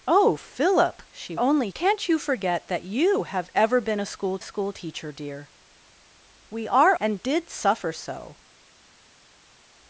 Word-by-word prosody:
"Oh, 400 Hz, +6 st, +6 dB
Philip," 380 Hz, +1 st, +1 dB
she -, -, -10 dB
only, 260 Hz, -2 st, +2 dB
"can't 400 Hz, +2 st, +1 dB
you 320 Hz, -1 st, +3 dB
forget 190 Hz, -, -2 dB
that 175 Hz, -2 st, -3 dB
you 345 Hz, -, +1 dB
have 180 Hz, -2 st, -5 dB
ever 235 Hz, +4 st, +4 dB
been 215 Hz, -2 st, -2 dB
a 200 Hz, -, -3 dB
school 190 Hz, 0 st, -4 dB
school 200 Hz, -1 st, -5 dB
teacher, 160 Hz, -4 st, -10 dB
dear? 145 Hz, -1 st, -11 dB, 1.0 s
We 225 Hz, 0 st, -7 dB
are 310 Hz, +9 st, +6 dB
and 215 Hz, -3 st, -2 dB
did 320 Hz, +6 st, -1 dB
suffer -, -, 0 dB
so. -, -, -11 dB
220 Hz, 140 wpm, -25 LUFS, -, 1.0 s, Oh